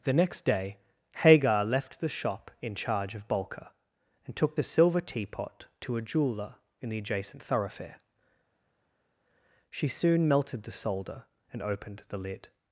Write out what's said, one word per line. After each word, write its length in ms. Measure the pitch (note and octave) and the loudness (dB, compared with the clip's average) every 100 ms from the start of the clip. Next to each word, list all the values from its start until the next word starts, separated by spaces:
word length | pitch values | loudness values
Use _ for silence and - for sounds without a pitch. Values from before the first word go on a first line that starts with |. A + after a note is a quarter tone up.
The 100 | - | 2
next 320 | C#3 F3+ - | 2 2 0
day 320 | - G2+ G2 G#2 _ _ _ - | 0 0 -2 -10 _ _ _ 4
Hagar 460 | D#3+ D#3 C3 G#2+ | 8 8 8 2
left 360 | G#2 C3 - - | 2 -2 -4 -8
the 100 | D#3 | -8
shop 400 | - A2+ G2 - _ | -4 -4 -6 -12 _
in 140 | A#2+ | -8
charge 400 | G#2 - G#2 G2 | -6 -2 -2 -4
of 140 | G#2+ G#2 | -10 -2
Bolker, 420 | G#2 F#2+ - - _ _ _ _ _ | -2 -2 -12 -14 _ _ _ _ _
and 100 | - | -12
took 200 | - D3+ | -2 0
the 100 | - | 0
silver 380 | - - F3 E3+ | 0 4 4 4
teapot 640 | F3 A#2 G2+ - G2+ _ - _ | -2 -6 -6 -6 -10 _ -20 _
to 160 | - A#2 | -4 -4
a 40 | |
jeweler 540 | A2+ D#3+ C#3 G#2 G#2 - _ _ | -2 0 0 -2 -8 -12 _ _
in 80 | A#2 | -6
the 120 | A2 | -6
adjacent 420 | G#2 G2+ G2 C#3+ | -2 -4 -4 -12
thoroughfare. 580 | - B2 G2 - D#2+ - _ _ _ _ _ _ _ _ _ _ _ _ _ _ _ _ _ | -2 0 0 -6 -14 -14 _ _ _ _ _ _ _ _ _ _ _ _ _ _ _ _ _
She 200 | - C#3 | -4 -2
soon 380 | - E3+ E3+ D#3+ | 2 4 4 6
melted 360 | C#3+ C#3 A#2 | 4 2 -6
the 80 | G#2+ | -8
solder, 560 | - A2+ G2 F#2 E2+ - _ _ | -4 -2 -2 -6 -12 -16 _ _
and 100 | A#2 | -6
opened 400 | G#2 G2+ - G2+ - | -4 -4 -6 -14 -10
the 80 | G2 | -8
lid. 320 | F#2+ F#2+ - _ _ | -6 -8 -12 _ _